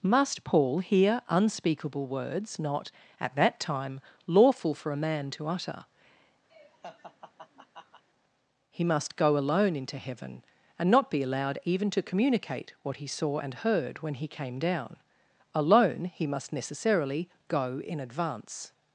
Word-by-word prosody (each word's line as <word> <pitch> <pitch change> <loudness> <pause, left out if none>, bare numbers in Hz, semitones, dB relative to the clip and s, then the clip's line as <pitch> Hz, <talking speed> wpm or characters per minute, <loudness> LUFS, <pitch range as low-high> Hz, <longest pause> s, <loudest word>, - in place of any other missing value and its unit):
Must 260 +8 +3
Paul 150 -2 +3
hear 195 +5 +4
unspeakable 165 -7 0
words, 150 - -5
not, 145 -3 -4 0.3
at - - -5
that - - +4
time, 135 0 -4 0.2
lawful 205 - +6
for 150 +1 -6
a 145 0 -4
man 155 -3 -2
to 150 +2 -7
utter? 175 +2 -5 2.9
He 175 - -5
must 160 -4 0
go 150 -3 +4
alone 155 +6 +2
into 140 +1 -7
heaven, 110 - -11 0.4
and 170 +2 +2
not 270 +4 +6
be 145 -3 0
allowed 135 +1 -2
even 190 +4 0
to 195 0 0
communicate 220 +4 0
what 140 -2 -5
he 145 - -11
saw 150 +1 -2
and 140 -3 -6
heard 225 - -1
when 155 -2 -5
he 155 +3 -7
came 130 -4 -8
down; 165 -7 -2 0.6
alone, 175 +4 +6
he 170 -3 -4
must 140 0 -5
necessarily 150 - -1 0.2
go 135 -4 -2
in 165 - -7
advance. 145 +5 -6
155 Hz, 140 wpm, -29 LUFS, 140-185 Hz, 2.9 s, lawful